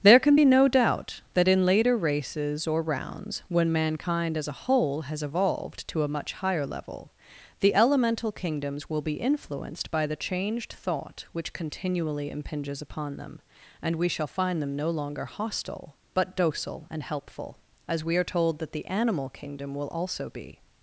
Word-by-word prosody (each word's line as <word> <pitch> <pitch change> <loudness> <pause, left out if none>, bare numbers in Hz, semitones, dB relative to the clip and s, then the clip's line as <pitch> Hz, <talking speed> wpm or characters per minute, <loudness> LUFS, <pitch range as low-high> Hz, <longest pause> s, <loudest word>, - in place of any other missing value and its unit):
There 215 +5 +13
can 290 +2 +7
be 295 +1 +8
no 265 0 +8
doubt 250 -2 +2
that 180 0 +5
in 190 0 +6
later 225 +7 +5
races 150 -2 -1
or 160 +1 +2
rounds, 190 +6 -4
when 170 -2 +3
mankind 160 +1 0
as 155 - -2
a 150 - -9
whole 160 - +3
has 155 +2 -5
evolved 175 +7 -1
to 155 - 0
a 145 - 0
much 150 0 -4
higher 185 -6 0
level, - - -9 0.5
the 200 +1 +5
elemental 230 -1 +4
kingdoms 145 -6 -5
will 155 -1 -1
be 150 0 -2
influenced 230 - -3
by 155 -1 +1
the 155 - -3
changed 195 +9 -3
thought - - -4
which 165 -2 -5
continually 155 -3 -3
impinges 145 -1 -6
upon 145 -1 -7
them, - - -12 0.4
and 165 0 0
we 175 +2 +2
shall 155 -3 -1
find 185 -4 -1
them 140 0 -4
no 150 +3 -1
longer 145 -3 -3
hostile, 210 -8 -6 0.2
but 185 +1 0
docile 160 -2 -1
and 155 -2 -6
helpful, 145 +1 -8 0.3
as 165 -1 -1
we 165 +1 0
are 180 0 +3
told 165 -3 0
that 160 - -5
the 155 - -6
animal 190 - 0
kingdom 140 -1 -9
will 145 0 -4
also 175 +2 -4
be. - - -13
165 Hz, 175 wpm, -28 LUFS, 150-190 Hz, 0.5 s, There